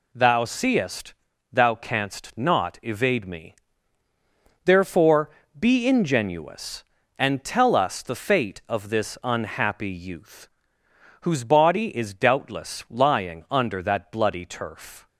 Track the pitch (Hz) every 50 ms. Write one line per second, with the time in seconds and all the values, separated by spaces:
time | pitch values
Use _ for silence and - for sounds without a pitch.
0 | _ _ _ 117 123 120 120 117 117 - - - - 262 247 139 95 90 - -
1 | - - - _ _ _ _ _ _ _ - 127 123 120 113 - - - 123 110
2 | 104 98 - - - - _ 113 120 170 175 127 87 87 - - - 117 110 101
3 | 127 127 127 120 101 92 90 82 80 90 _ _ _ _ _ _ _ _ _ _
4 | _ _ _ _ _ _ _ _ _ _ _ _ _ 185 185 190 190 - - 190
5 | 165 160 156 147 156 - _ _ _ _ _ 143 208 240 254 254 233 254 269 247
6 | 202 135 131 117 104 95 87 85 76 64 - - - - - - _ _ _ _
7 | _ _ _ - 131 139 139 131 _ - - 226 254 247 180 113 92 90 - -
8 | - - 123 - - - 208 180 120 98 - - _ - 120 104 98 101 113 110
9 | 101 - - - - 123 120 117 110 101 - - 120 104 101 _ 107 98 92 87
10 | 87 92 90 76 - _ - - - _ _ _ _ _ _ _ _ _ _ _
11 | _ - _ _ - 180 165 135 120 113 151 151 156 170 180 208 226 208 - 120
12 | 117 104 98 _ - 120 120 107 - - 107 82 82 - - - - _ 113 117
13 | 131 147 143 113 95 87 82 85 80 _ 135 135 123 110 98 92 87 101 101 98
14 | - _ - 110 110 101 - 90 90 _ - - 101 78 80 - - - - -
15 | _ _ _